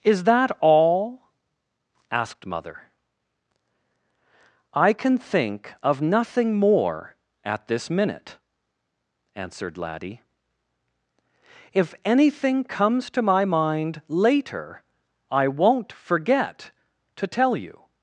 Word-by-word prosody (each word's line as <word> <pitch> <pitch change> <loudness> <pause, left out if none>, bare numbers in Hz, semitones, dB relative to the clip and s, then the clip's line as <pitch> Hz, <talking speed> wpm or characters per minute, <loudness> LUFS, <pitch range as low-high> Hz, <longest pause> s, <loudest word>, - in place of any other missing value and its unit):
"Is 210 -4 +3
that 245 +5 +4
all?" 170 +10 +4 0.8
asked - - -4
mother. - - -11 1.8
"I - - +5
can 260 +4 +1
think 130 - -3
of 145 0 +1
nothing 225 +5 +1
more 200 - +1 0.3
at 105 +1 -5
this 115 +5 -4
minute," 200 +4 -3 1.0
answered - - -10
Laddie. 90 +6 -10 1.5
"If 190 -4 0
anything 270 +2 +3
comes 240 +2 -1
to 250 - -1
my 195 -1 +3
mind 155 -2 -1
later, 230 - -1 0.5
I 135 0 +2
won't 200 - +2
forget 235 - -2 0.5
to 195 - -4
tell 255 +5 +1
you. - - -14
195 Hz, 95 wpm, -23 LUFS, 155-245 Hz, 1.8 s, I